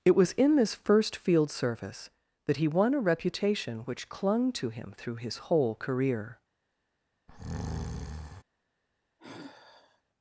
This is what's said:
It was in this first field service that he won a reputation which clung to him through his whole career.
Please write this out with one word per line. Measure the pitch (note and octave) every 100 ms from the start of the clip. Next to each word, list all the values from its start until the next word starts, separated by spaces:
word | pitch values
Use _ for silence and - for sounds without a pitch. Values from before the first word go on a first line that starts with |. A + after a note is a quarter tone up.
It | F#3
was | F3+ F3+
in | - C#4
this | D4+ G#3+
first | - - G#3+ G#3+
field | - - E3+ D3+
service | - B2 A2+ G2 - - _ _ _ -
that | C#3+
he | D#3
won | D#3+ A3+
a | C#4+
reputation | F#3+ E3 F3+ - G3+ G#3 - A2+
which | A#2 B2 -
clung | - G3 A3+ B3+
to | B3 A#2+
him | A2 G2+ G2+
through | - A#2
his | A#2 - -
whole | E3 A#2+
career. | A2+ - B2+ C3+ A#2 A2 A#2 _ _ _ _ _ _ _ _ - - - - - D#2+ - - - D#2 D2+ F#2+ _ _ _ _ _ _ _ _ C4 - C#4+ - - - _ _ _ _